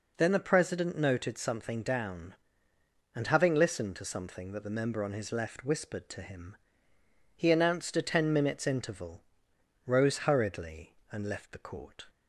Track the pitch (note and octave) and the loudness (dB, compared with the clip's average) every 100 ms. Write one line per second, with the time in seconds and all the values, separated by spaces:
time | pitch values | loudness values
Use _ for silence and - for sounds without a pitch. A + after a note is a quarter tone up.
0 | _ - E3+ G3 - F#3 F3 F3 F3 D3+ | _ 0 2 2 4 4 4 0 -2 0
1 | D3 B2 - A2+ - A2+ - A#2 A2 B2+ | 2 2 -2 -4 -4 -4 -4 -6 -2 -2
2 | G#2 F2+ E2+ - _ _ _ _ _ _ | -2 -8 -12 -18 _ _ _ _ _ _
3 | _ - A2+ D3+ F3 D3+ E3 - G#2 F2 | _ -8 2 4 6 6 4 2 -6 -6
4 | G2 G#2 F2+ - F#2 G#2 G#2 A2 A#2 A2 | -8 -8 -8 -10 -8 -8 -6 -4 -2 -2
5 | G2+ G#2 G#2 A#2 A2 - C3 D#3 - G2 | -4 -6 -4 -4 -4 -6 -4 -4 -4 -10
6 | - - F#2 F#2 F2 - _ _ _ _ | -10 -14 -12 -14 -14 -18 _ _ _ _
7 | _ _ _ _ E3 D#3+ E3+ F3 - E3 | _ _ _ _ 4 6 4 2 -2 -4
8 | - E3+ D#3 D3+ C#3+ - - C3 - G2 | 0 2 4 4 2 0 -2 -2 -4 -10
9 | F2 E2 _ _ _ _ _ _ - B2+ | -12 -14 _ _ _ _ _ _ 2 4
10 | C#3 - - C#3+ G#2 - E2 D#2 D#2+ _ | 4 2 2 4 2 -2 -12 -12 -18 _
11 | _ A2 G2+ G2+ - - - - C#2 - | _ -6 -4 -6 -8 -16 -12 -12 -14 -18
12 | - _ | -20 _